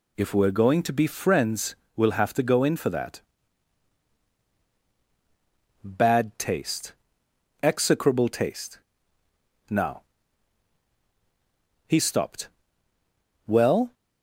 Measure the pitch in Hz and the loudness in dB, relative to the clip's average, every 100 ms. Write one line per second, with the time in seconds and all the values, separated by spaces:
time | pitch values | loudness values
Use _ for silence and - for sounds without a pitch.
0 | _ - 101 101 98 98 117 160 170 139 | _ -6 -2 2 2 4 2 2 -2 -2
1 | 151 - 185 185 110 107 - - _ - | -2 -2 2 2 2 -4 -8 -12 _ 0
2 | 110 101 104 - 127 127 143 160 - 80 | 0 2 -2 0 2 2 2 -2 -4 -6
3 | 64 - _ _ _ _ _ _ _ _ | -8 -14 _ _ _ _ _ _ _ _
4 | _ _ _ _ _ _ _ _ _ _ | _ _ _ _ _ _ _ _ _ _
5 | _ _ _ _ _ _ _ _ 101 95 | _ _ _ _ _ _ _ _ -18 0
6 | 117 117 110 - - 85 - - - _ | 2 2 0 -8 -6 -6 -6 -12 -12 _
7 | _ _ _ _ _ _ 147 - - 156 | _ _ _ _ _ _ -2 0 0 2
8 | 147 127 120 - 92 - - - _ _ | 2 2 0 -2 -6 -6 -16 -18 _ _
9 | _ _ _ _ _ _ _ 101 82 62 | _ _ _ _ _ _ _ -2 -2 -6
10 | _ _ _ _ _ _ _ _ _ _ | _ _ _ _ _ _ _ _ _ _
11 | _ _ _ _ _ _ _ _ _ 160 | _ _ _ _ _ _ _ _ _ 0
12 | - 117 80 - - _ _ _ _ _ | 0 -2 -4 -8 -18 _ _ _ _ _
13 | _ _ _ _ - 113 120 185 247 _ | _ _ _ _ 0 4 4 2 -2 _
14 | _ _ | _ _